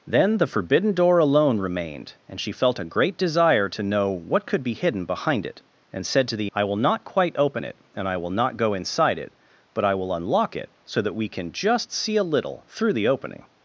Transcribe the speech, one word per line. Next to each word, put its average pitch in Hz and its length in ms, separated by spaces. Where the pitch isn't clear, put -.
Then 190 320
the 170 100
forbidden 147 460
door 175 260
alone 147 400
remained, 87 560
and 92 140
she 104 100
felt 127 280
a 90 60
great 107 320
desire 156 520
to 104 140
know 101 260
what 95 380
could 160 160
be 123 100
hidden 107 320
behind 90 400
it, - 160
and 98 140
said 131 220
to 113 80
the 104 160
"I 104 100
will 101 120
not 156 300
quite 180 320
open 139 260
it, - 140
and 95 140
I 92 80
will 87 120
not 117 280
go 107 160
inside 95 440
it, 67 140
but 101 140
I 98 80
will 92 180
unlock 110 420
it - 160
so - 160
that 98 160
we 107 140
can 85 240
just 220 380
see 214 260
a 208 60
little 120 440
through 220 240
the 110 160
opening." 69 380